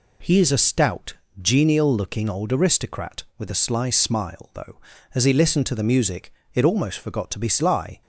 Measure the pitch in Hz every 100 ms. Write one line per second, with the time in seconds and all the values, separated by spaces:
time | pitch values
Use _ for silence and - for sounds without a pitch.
0 | _ _ - 190 185 139 - - 143 90
1 | - - _ 95 92 127 156 151 151 113
2 | 95 110 107 95 104 131 180 - - -
3 | 87 - - _ 101 85 - 117 127 -
4 | - 113 90 85 - 95 92 - - -
5 | _ 131 131 135 160 147 127 110 110 127
6 | 110 90 - - _ - 139 208 110 -
7 | - 107 92 101 110 - 165 131 80 -